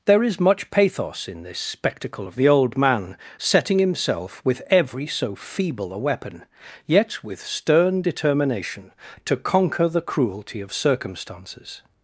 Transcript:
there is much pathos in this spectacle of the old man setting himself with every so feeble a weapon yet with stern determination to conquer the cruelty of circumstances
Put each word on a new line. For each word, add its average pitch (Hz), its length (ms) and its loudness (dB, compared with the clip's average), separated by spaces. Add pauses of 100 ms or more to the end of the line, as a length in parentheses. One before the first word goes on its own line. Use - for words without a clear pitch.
there 208 180 6
is 226 160 0
much 185 320 2
pathos 180 560 0
in 85 160 -12
this 90 160 -12
spectacle - 680 -6
of 92 120 -10
the 131 100 4
old 135 300 4
man 113 400 0 (220)
setting - 400 2
himself 151 640 -2
with 127 220 2
every 147 400 2
so 110 280 -4
feeble 104 600 -6
a 95 40 -6
weapon 110 460 -4 (420)
yet 202 380 2
with 104 160 -10
stern 180 640 2
determination 143 920 -2 (340)
to 135 120 0
conquer 175 500 0
the 165 140 -2
cruelty 107 580 -2
of 98 140 -10
circumstances - 1080 -6 (200)